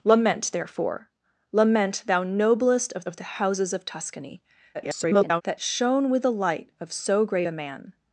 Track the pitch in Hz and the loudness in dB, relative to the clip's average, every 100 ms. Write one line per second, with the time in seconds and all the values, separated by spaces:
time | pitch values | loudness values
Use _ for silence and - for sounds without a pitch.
0 | 208 226 220 - - 175 160 - 95 - | 6 6 6 0 -4 -6 -6 -4 -4 -4
1 | - _ _ _ _ 202 220 220 196 190 | -12 _ _ _ _ 2 4 4 2 -2
2 | - 180 185 202 214 226 247 247 - 190 | -2 0 0 2 4 4 4 2 -2 -8
3 | 180 175 185 - 196 196 185 185 - 160 | -10 -10 -14 -2 -2 0 -2 -4 -8 -12
4 | - - 139 - _ _ _ - - - | -12 -12 -14 -16 _ _ _ -10 -8 -4
5 | 165 202 202 170 180 156 - - 247 269 | 2 2 4 0 -2 -4 -6 -2 0 2
6 | 277 254 254 214 185 160 - _ 165 - | 2 0 0 0 -2 -2 -8 _ -12 -8
7 | - 202 214 185 175 160 143 135 - _ | 0 0 2 0 -2 -6 -10 -14 -18 _
8 | _ | _